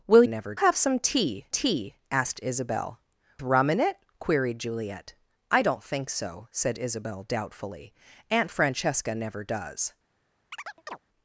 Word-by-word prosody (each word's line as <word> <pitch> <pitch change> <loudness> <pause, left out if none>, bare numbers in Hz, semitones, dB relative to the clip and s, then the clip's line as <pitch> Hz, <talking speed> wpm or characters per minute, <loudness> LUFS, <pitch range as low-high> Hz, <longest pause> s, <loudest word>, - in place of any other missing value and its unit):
"Will 230 +4 +11
never - - -7
have 365 -3 +5
some 275 -7 +4
tea 235 - +1
tea?" - - 0
asked 130 -1 +1
Isabel. 125 -3 -3 0.4
"Rum 130 +2 +4
in 185 - +2
it?" 370 +5 +1 0.2
queried 130 -8 0
Juliet. 115 -5 -7 0.4
"I - - +6
don't - - 0
think 140 -1 -5
so," 110 +2 -5
said 115 - 0
Isabel, 110 -5 -5
doubtfully. - - -7 0.4
"Aunt 225 0 +3
Francesca 140 -6 +1
never 110 -2 -7
does." - - -3
130 Hz, 130 wpm, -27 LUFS, 115-190 Hz, 0.4 s, Will